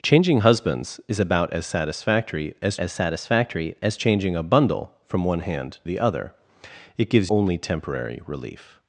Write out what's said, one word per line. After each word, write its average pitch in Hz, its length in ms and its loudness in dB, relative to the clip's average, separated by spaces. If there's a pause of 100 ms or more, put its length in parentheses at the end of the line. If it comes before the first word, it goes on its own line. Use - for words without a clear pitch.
Changing 160 360 6
husbands 98 680 2
is 104 120 -2
about 87 340 0
as 85 140 -4
satisfactory 80 920 -2
as 101 200 -2
as 87 140 -4
satisfactory 85 880 -2
as 107 180 -2
changing 98 400 0
a 82 60 -2
bundle 117 500 2 (120)
from 92 200 -2
one 87 160 0
hand 67 440 -8
the 87 140 -4
other; 82 340 -2 (640)
it 110 140 0
gives 101 200 4
only 101 300 2
temporary 67 680 -6
relief. 60 520 -12 (120)